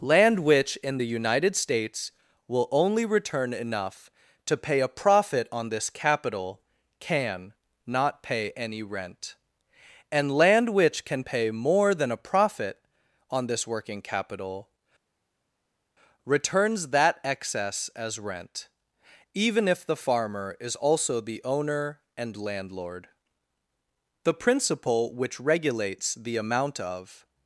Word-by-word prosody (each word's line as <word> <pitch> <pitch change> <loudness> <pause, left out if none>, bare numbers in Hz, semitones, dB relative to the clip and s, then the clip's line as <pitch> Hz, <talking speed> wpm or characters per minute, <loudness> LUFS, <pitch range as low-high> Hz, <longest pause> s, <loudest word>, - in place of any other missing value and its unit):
Land 200 - +7
which 150 -4 +4
in 135 -1 -5
the 125 -2 -2
United 115 - +1
States 110 - -1 0.3
will 120 0 0
only 200 +10 +3
return 155 - 0
enough 110 -6 -6 0.3
to - - +1
pay 145 -3 0
a 130 -1 +2
profit 205 - +3
on 115 -1 -5
this 110 -1 -2
capital 145 -11 -1 0.4
can 95 +2 -2 0.3
not 130 +4 -1
pay 110 -3 -3
any 110 -3 -7
rent. 100 -4 -9 0.7
And 145 -2 +1
land 210 +9 +7
which 185 -6 +4
can 135 -4 -4
pay 115 -3 -1
more 190 - +3
than 145 -7 -1
a 115 - -3
profit 200 - +1 0.5
on 130 -1 -1
this 120 -2 -2
working 110 -3 -7
capital, 95 0 -7 1.6
returns 190 - +2
that 145 +2 +4
excess 125 -7 -3
as 110 -1 -6
rent, 95 -5 -9 0.7
even 220 0 +3
if 180 0 +1
the 160 -2 -1
farmer 105 -7 -2
is 120 -1 -4
also 155 -4 +2
the 110 0 -10
owner 145 +2 -2 0.2
and 115 -3 -7
landlord. 95 -3 -8 1.2
The 165 - +3
principle 160 - +1
which 125 0 -4
regulates 125 - 0
the 115 0 -6
amount 120 +6 -1
of 90 +1 -10
125 Hz, 125 wpm, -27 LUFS, 110-155 Hz, 1.6 s, Land